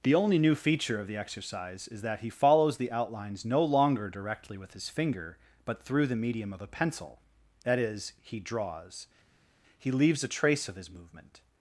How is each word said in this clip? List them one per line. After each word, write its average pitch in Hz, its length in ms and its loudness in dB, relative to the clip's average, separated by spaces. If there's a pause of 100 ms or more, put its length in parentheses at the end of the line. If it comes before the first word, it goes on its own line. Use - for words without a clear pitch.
The 135 120 4
only 196 240 4
new 156 160 6
feature 147 440 0
of 101 80 -8
the 104 100 -6
exercise 95 720 -10
is - 140 -12
that 110 200 -4
he 113 100 -6
follows 151 480 6
the 123 120 -2
outlines 104 540 -4
no 127 180 2
longer 139 460 4
directly 101 480 -8
with 95 160 -14
his - 160 -12
finger, 98 480 -4 (300)
but 120 160 -6
through 143 240 2
the 123 100 -2
medium 110 380 -4
of 92 80 -12
a - 40 -10
pencil. 87 540 -6 (440)
That 123 140 2
is, 107 440 -4
he 113 180 -10
draws, 90 680 -8 (680)
he 131 140 -4
leaves 143 320 4
a 120 40 -6
trace 147 400 2
of 95 60 -12
his 90 160 -14
movement. 85 520 -20 (180)